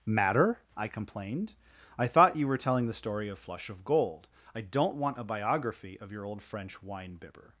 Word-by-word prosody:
"Matter?" 120 - +4 0.2
I 105 +1 -3
complained. 110 - -7 0.4
"I 120 - +2
thought 170 +8 +8
you 150 -2 +1
were 135 -1 +1
telling 130 -1 +1
the 115 - -3
story 105 -1 -5
of 100 -2 -9
Flush 90 +4 -10
of 95 -3 -14
Gold. - - +1 0.3
I 115 - -7
don't 125 +8 0
want 145 -2 -2
a 120 - -7
biography 110 -2 -3
of 105 -1 -15
your 105 -1 -9
old 100 0 -9
French 100 -3 -11
wine 95 -2 -11
bibber." 85 - -20
110 Hz, 195 wpm, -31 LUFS, 100-130 Hz, 0.4 s, thought